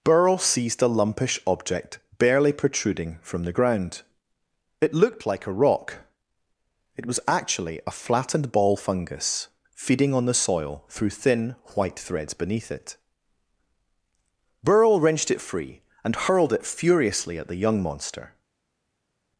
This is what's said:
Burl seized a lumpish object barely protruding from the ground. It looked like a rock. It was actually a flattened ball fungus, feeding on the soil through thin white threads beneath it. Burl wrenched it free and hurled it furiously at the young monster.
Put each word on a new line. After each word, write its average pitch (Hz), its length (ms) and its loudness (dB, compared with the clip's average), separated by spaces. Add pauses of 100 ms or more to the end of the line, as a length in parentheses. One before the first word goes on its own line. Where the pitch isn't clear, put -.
Burl 175 360 4
seized - 420 -2
a 123 80 4
lumpish 110 560 0
object - 540 -4 (180)
barely 139 340 4
protruding 87 720 -2
from 87 220 -6
the 87 100 -4
ground. 113 500 0 (760)
It 160 140 2
looked 208 320 2
like 98 220 -4
a 101 40 -6
rock. 113 520 0 (920)
It 117 120 -10
was 123 200 -4
actually 92 600 -4
a 98 40 -8
flattened 131 600 -2
ball 101 240 4
fungus, 90 760 -4 (260)
feeding 135 380 0
on 127 140 0
the 123 80 0
soil 76 560 -2
through 104 200 -2
thin 120 460 0 (200)
white 95 220 -2
threads 78 360 -6
beneath 104 360 -6
it. - 280 -12 (1600)
Burl 208 380 6
wrenched 156 300 2
it - 100 2
free 73 400 -8 (240)
and 113 120 -2
hurled 180 360 2
it - 140 -2
furiously 127 720 0
at 76 100 -10
the 90 80 -6
young 104 260 2
monster. 71 540 -8 (1040)